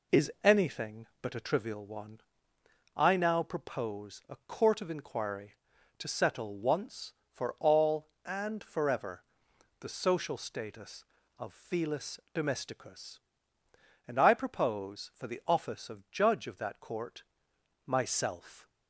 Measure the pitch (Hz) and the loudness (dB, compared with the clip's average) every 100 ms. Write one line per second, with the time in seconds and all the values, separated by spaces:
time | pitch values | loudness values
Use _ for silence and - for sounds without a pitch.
0 | _ 175 147 - 202 208 165 - 110 110 | _ 4 4 2 6 6 4 -2 -8 -8
1 | 113 _ 123 117 - 135 107 104 101 107 | -18 _ -8 -6 -2 -2 0 -8 -8 -10
2 | 107 110 _ _ _ _ _ _ _ - | -12 -18 _ _ _ _ _ _ _ 4
3 | 156 190 170 165 165 165 - - 113 101 | 4 6 4 2 -2 -8 -8 -4 -4 -4
4 | 104 - - 131 - - 220 214 165 156 | -10 -16 -18 -20 -14 4 4 4 -4 -10
5 | - 120 107 98 104 _ _ _ _ _ | -6 -4 -4 -4 -10 _ _ _ _ _
6 | - - 170 - 107 101 117 170 254 - | -8 0 0 0 -8 -2 2 2 0 -14
7 | - _ _ - 123 - 156 156 156 156 | -16 _ _ -6 -6 0 4 6 4 0
8 | _ _ - 190 208 214 - 160 147 123 | _ _ -8 -6 -4 -6 -6 -2 0 0
9 | 98 90 _ _ _ _ _ _ - - | -4 -12 _ _ _ _ _ _ -12 -2
10 | 185 180 - 131 - 135 110 110 101 - | 0 0 -2 -8 -8 -8 -10 -12 -18 -18
11 | _ _ _ _ 113 - - 180 156 147 | _ _ _ _ -14 -14 -4 -2 0 -2
12 | - - _ - 151 127 - 117 104 95 | -6 -14 _ -2 0 -2 -6 -12 -14 -18
13 | - - _ _ _ _ _ _ _ _ | -18 -20 _ _ _ _ _ _ _ _
14 | - 120 170 226 262 - 139 104 98 101 | -4 6 6 6 0 0 0 0 -6 -10
15 | - _ 113 113 - 165 - 110 - 107 | -16 _ -10 -6 0 0 0 -10 -12 -16
16 | _ - 208 170 131 98 104 - - 110 | _ 2 2 2 -6 -6 -8 -8 -8 -6
17 | 117 - _ _ _ _ _ _ - 131 | -6 -12 _ _ _ _ _ _ -2 0
18 | 120 - 117 87 - - - _ | 0 -2 -4 -6 -16 -20 -20 _